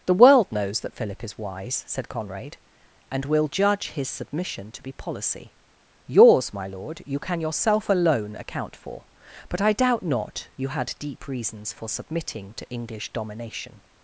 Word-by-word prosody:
"The 180 - +5
world 250 +1 +10
knows 105 0 -1
that - - -8
Philip 105 -2 -7
is 110 - -8
wise," 100 +3 -4
said - - -5
Conrade, - - -8 0.5
"and 135 0 -2
will 155 +1 +2
judge 200 +5 +2
his 140 -4 -4
submission 145 - -6
to 130 - -12
be 135 +1 -10
policy. - - -4 0.5
Yours, - - +8
my 100 -1 -5
lord, 95 - -9
you 140 0 -4
can 175 -1 -3
yourself 210 +7 +1
alone 155 - +3
account - - -7
for; - - -12 0.5
but 180 - -3
I 210 +1 +4
doubt 250 +1 +2
not 150 -9 -3
you 135 0 -3
had 125 -2 -3
deep 145 -1 -9
reasons 110 -5 -4
for 110 - -11
submitting 110 -5 -5
to - - -11
English 115 -3 -7
domination." 110 +1 -8
135 Hz, 165 wpm, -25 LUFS, 110-175 Hz, 0.5 s, world